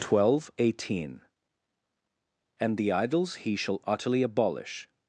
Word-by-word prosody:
Twelve 110 +9 +3
eighteen 95 - -1 1.4
And 110 -1 0
the 105 -2 +1
idols 160 - 0
he 105 -2 -1
shall 95 0 -2
utterly 125 +5 +1
abolish. 115 -4 -2
110 Hz, 105 wpm, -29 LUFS, 100-125 Hz, 1.4 s, Twelve